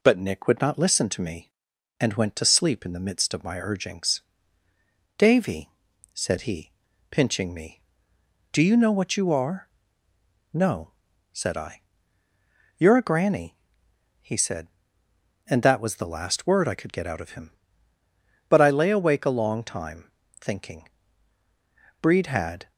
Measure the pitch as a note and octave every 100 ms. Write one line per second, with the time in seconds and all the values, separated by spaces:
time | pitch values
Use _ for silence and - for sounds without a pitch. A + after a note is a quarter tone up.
0 | - F#2+ G2 F#2+ - A#2+ C#3 D3+ F#3 -
1 | A#2 - F2 E2+ - _ _ _ _ _
2 | A2+ G#2 G#2 - - - E3+ A2 F#2 F2
3 | F#2+ F#2+ - - F#2 F2+ F#2 G2+ F#2+ F2
4 | - - _ _ _ _ _ _ _ _
5 | _ - G#3 B3 - D#2+ - _ _ _
6 | _ - - F2+ - E2+ - _ _ _
7 | _ - B2+ - F#2 E2 D#2+ _ _ _
8 | _ _ _ _ _ - E3+ A#3 A3+ G3+
9 | F3+ - F#3 C#3+ C3 F#3+ - _ _ _
10 | _ _ _ _ _ D#3 F#3 F2+ D#2+ _
11 | _ _ _ - F2+ E2 D#2 - _ _
12 | _ _ _ _ _ _ _ _ F3 B3
13 | - D#3+ G3+ C3 E2 _ _ _ _ _
14 | _ _ _ A2 - E2+ D#2+ _ _ _
15 | _ _ _ _ - C3 C3 C3 A2 -
16 | F#2 D#2+ F2 - - G3 C#3+ F#2 G#2+ -
17 | E2+ E2 E2+ - D#2+ _ _ _ _ _
18 | _ _ _ _ _ D#3 D3 C#3 E3+ G#3
19 | E3+ C#3+ C#3+ B2 G#2+ A2 A2+ F#2+ D#2+ E2
20 | - _ _ _ - G2 - F#2 - _
21 | _ _ _ _ _ _ _ _ - _
22 | D#3+ F#3 F3 B2 E2 F2 -